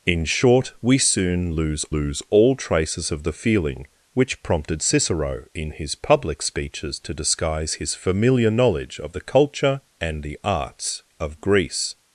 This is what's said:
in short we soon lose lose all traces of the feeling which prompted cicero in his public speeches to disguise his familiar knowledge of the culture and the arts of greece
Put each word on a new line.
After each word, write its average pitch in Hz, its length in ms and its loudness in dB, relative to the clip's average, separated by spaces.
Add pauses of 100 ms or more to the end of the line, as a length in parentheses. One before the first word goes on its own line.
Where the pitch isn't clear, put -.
in 85 200 2
short 127 560 4
we 127 160 4
soon 90 560 0
lose 78 360 -2
lose 73 420 -2
all 117 240 6
traces 82 560 -2
of 76 140 -6
the 80 80 -2
feeling 76 540 0 (280)
which - 280 0
prompted 80 400 -2
cicero 73 640 -2 (100)
in 78 180 -6
his 76 220 -8
public - 480 0
speeches 71 580 -6
to - 140 -10
disguise 78 600 -2
his - 200 -8
familiar 113 560 2
knowledge 107 500 0
of 76 140 -10
the 90 100 -8
culture 139 600 2 (180)
and 78 240 -4
the 73 200 -8
arts - 600 -4 (160)
of 78 220 -8
greece - 540 0 (180)